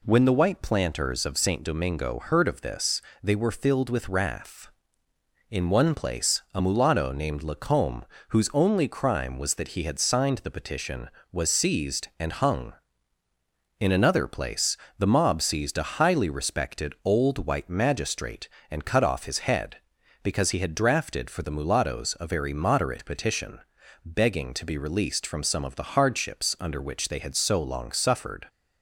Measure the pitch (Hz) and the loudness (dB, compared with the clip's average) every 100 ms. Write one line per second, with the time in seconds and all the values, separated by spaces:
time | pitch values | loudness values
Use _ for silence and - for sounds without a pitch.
0 | 113 117 127 127 180 180 - 104 87 78 | 6 6 6 6 4 2 0 2 2 0
1 | 67 64 73 71 - 80 80 78 90 85 | -2 -2 -4 0 0 0 -2 -2 -2 -2
2 | 64 60 - 165 143 - - - - - | -2 -4 0 2 2 -2 -8 -4 -4 -4
3 | - - 95 104 117 - 139 135 123 120 | -8 -6 0 2 0 0 2 2 2 -2
4 | - 95 92 57 - - - _ _ _ | 0 0 0 -4 -12 -20 -20 _ _ _
5 | _ _ _ _ _ 104 87 104 160 156 | _ _ _ _ _ -2 2 4 4 2
6 | 65 62 - - _ 92 92 107 139 120 | -4 -2 -2 -2 _ 0 2 4 4 4
7 | 67 67 78 73 78 76 - 147 76 60 | 0 -2 -2 -4 -6 -6 2 2 2 -4
8 | - - - 113 104 143 185 208 143 - | -12 -20 0 2 2 2 4 4 0 0
9 | 135 87 64 64 71 - 80 - 80 71 | 0 0 -2 -4 -4 -4 -4 -4 -4 -2
10 | - 123 139 131 - - - 67 - 65 | 0 2 2 -2 -6 -10 -8 -8 -6 -8
11 | 58 - _ 90 82 - 185 127 69 - | -10 -16 _ -2 0 2 2 0 -2 -6
12 | - _ 80 - 139 78 58 - _ _ | -8 _ -6 0 0 0 -6 -14 _ _
13 | _ _ _ _ _ _ _ _ 95 92 | _ _ _ _ _ _ _ _ 2 6
14 | 127 180 65 - 64 53 - - - - | 4 4 -2 -4 -6 -2 -4 -4 -12 -2
15 | 98 135 160 80 - 80 73 - 78 - | 4 6 4 2 0 -2 -2 -4 -4 2
16 | 165 170 90 69 - - 69 - 76 - | 4 4 0 -2 -4 -4 -4 -4 -8 -4
17 | 98 107 135 135 76 71 - 90 127 139 | 2 4 4 0 -2 -4 -2 0 0 0
18 | 71 - 58 57 - - _ 76 - 131 | -4 -6 -8 -10 -16 -18 _ -8 0 2
19 | 98 64 - - - 117 52 - _ _ | 2 0 -6 -4 -2 -2 -2 -14 _ _
20 | _ _ 101 98 95 92 87 80 113 156 | _ _ -2 0 0 0 -2 2 2 2
21 | - - 60 - 76 76 76 117 104 58 | 0 -6 -6 -6 -4 -4 2 2 2 -2
22 | - - 82 82 71 73 92 135 69 60 | -6 -6 -4 -2 -2 0 2 2 0 -4
23 | - 73 113 - - - _ _ - - | -8 -4 -2 -2 -6 -14 _ _ -20 -18
24 | 82 80 113 92 65 65 80 73 76 90 | -6 2 2 2 -6 -6 -4 -4 -2 0
25 | 82 - - 78 71 80 67 - - - | 0 -2 -4 -4 -2 -2 -4 -6 -2 2
26 | 135 117 - - - - 85 71 69 65 | 4 2 -6 -4 -4 -4 -4 -4 -6 -6
27 | - 71 71 - - 98 69 64 60 - | -6 -6 -4 -2 2 2 0 -6 -4 -2
28 | - 123 - 50 - _ _ _ | 0 0 -4 -12 -14 _ _ _